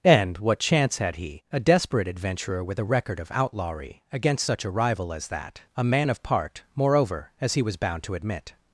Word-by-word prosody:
And 100 - +7
what 110 0 +2
chance 145 -7 +4
had 85 -2 -2
he, 75 -3 -10
a 140 - 0
desperate 130 - +4
adventurer 90 0 -4
with 100 +3 -6
a - - 0
record 125 +3 0
of - - -10
outlawry, 95 -12 -3
against 140 0 +1
such - - -1
a 100 - -4
rival 110 -5 0
as 80 -2 -7
that, - - -9
a 125 - -1
man 135 +4 +3
of 125 - -1
part, - - -2
moreover, 135 - +2
as 125 - +1
he 140 - +3
was 110 -5 -2
bound 85 -2 -3
to 100 - -6
admit? 105 +3 -7
110 Hz, 205 wpm, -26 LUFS, 90-130 Hz, -, And